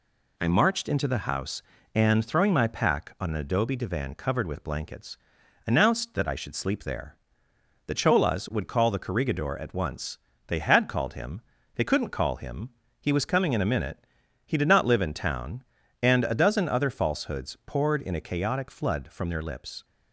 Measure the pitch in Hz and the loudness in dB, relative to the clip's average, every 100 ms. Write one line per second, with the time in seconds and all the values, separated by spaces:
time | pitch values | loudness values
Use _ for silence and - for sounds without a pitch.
0 | _ _ _ _ 85 90 160 190 - 143 | _ _ _ _ 2 4 4 2 -2 0
1 | 131 120 73 67 69 - _ _ _ 110 | 0 -2 -2 -4 -6 -12 _ _ _ 2
2 | 110 110 110 156 202 160 113 - 104 73 | 4 4 2 2 4 4 2 2 0 0
3 | - - 87 80 71 90 120 127 107 82 | -4 -8 -4 -4 0 0 0 -2 -4 -4
4 | 67 - - 127 92 71 80 76 78 - | -4 -4 -2 -2 -2 -4 -4 -4 -4 -10
5 | - - _ _ _ _ - 127 214 233 | -14 -20 _ _ _ _ 0 4 4 2
6 | - - 76 67 73 - 95 104 - 60 | -4 -2 -2 -4 -6 -6 -4 -4 -4 -6
7 | 57 _ _ _ _ _ _ _ - - | -8 _ _ _ _ _ _ _ -6 0
8 | 160 196 98 82 - 110 90 120 117 98 | 4 4 4 0 -4 -6 -2 2 2 0
9 | - 98 135 80 73 69 73 92 82 - | -2 -2 0 -2 -4 -4 -6 -4 -4 -4
10 | - - _ _ - 82 82 190 208 87 | -10 -12 _ _ -6 -4 4 4 4 -4
11 | 65 - 60 92 _ _ _ - 120 269 | -4 -6 -10 -10 _ _ _ -4 2 2
12 | 254 - 78 65 64 64 120 _ _ _ | 0 0 0 0 -8 -8 -10 _ _ _
13 | 147 143 - 185 180 113 95 120 69 - | 0 0 2 0 2 2 2 0 -2 -8
14 | _ _ _ _ _ 147 147 196 117 117 | _ _ _ _ _ 0 4 4 6 4
15 | 85 71 85 65 62 120 _ _ _ _ | 2 -2 -2 -2 -6 -12 _ _ _ _
16 | 123 127 120 113 180 214 180 123 139 - | 2 2 2 2 2 2 0 0 -2 0
17 | 82 76 - 69 64 - - 139 151 151 | -2 -2 -6 -6 -8 -16 -6 -2 0 0
18 | - 82 - 87 101 131 127 - 139 76 | -2 -6 -4 -2 -2 -4 -6 -4 -2 -2
19 | 65 - 87 82 80 64 - - _ _ | -4 -6 -4 -2 -4 -8 -12 -16 _ _
20 | _ | _